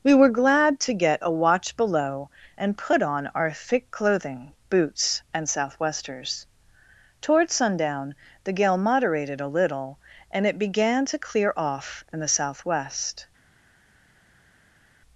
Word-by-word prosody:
We 280 +1 +8
were 275 0 +9
glad 275 +4 +4
to 255 - +1
get 170 -6 +2
a 175 - -1
watch 165 +2 +2
below, 145 - -1 0.3
and 200 +1 -2
put 330 +1 +2
on 145 -1 -2
our 160 -1 0
thick 245 +11 -3
clothing, 145 - -2 0.2
boots, 175 -6 +1
and 160 -2 -3
southwesters. 140 -2 -4 0.7
Toward 320 +3 +3
sundown 150 - -1 0.3
the 195 - -3
gale 190 -1 +3
moderated 165 - 0
a 140 - -4
little, 140 -4 -2 0.3
and 200 +2 0
it 200 - -1
began 220 +6 +1
to 310 +2 -3
clear 205 -5 0
off 140 -4 -5
in 160 - -7
the 150 - -4
southwest. 145 +1 -2
170 Hz, 130 wpm, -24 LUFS, 145-220 Hz, 0.7 s, were